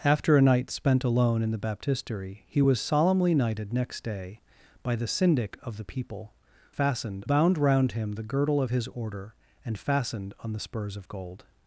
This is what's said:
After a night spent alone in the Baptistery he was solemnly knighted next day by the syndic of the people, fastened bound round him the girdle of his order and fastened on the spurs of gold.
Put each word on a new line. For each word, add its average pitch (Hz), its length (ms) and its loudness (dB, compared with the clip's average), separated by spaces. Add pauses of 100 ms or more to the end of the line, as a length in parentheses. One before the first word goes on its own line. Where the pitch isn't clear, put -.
After 151 320 4
a 139 60 8
night 127 300 4
spent 131 320 2
alone 120 400 2
in 110 80 0
the 110 80 -4
Baptistery 104 880 -6
he - 140 0
was 135 200 4
solemnly 180 540 2
knighted 110 400 0
next 123 280 -4
day 101 380 -8 (420)
by 120 140 -2
the 113 100 -4
syndic 139 560 0
of 110 140 -8
the 107 80 -10
people, 107 480 -10 (380)
fastened 117 540 -4
bound 160 360 2
round 135 320 4
him 104 240 -4
the 107 80 -8
girdle 143 360 0
of 127 120 0
his 120 160 -2
order 101 480 -8 (280)
and 113 160 -4
fastened 117 600 -4
on 110 140 -6
the 104 60 -4
spurs 104 380 -8
of 98 100 -12
gold. 92 380 -10 (220)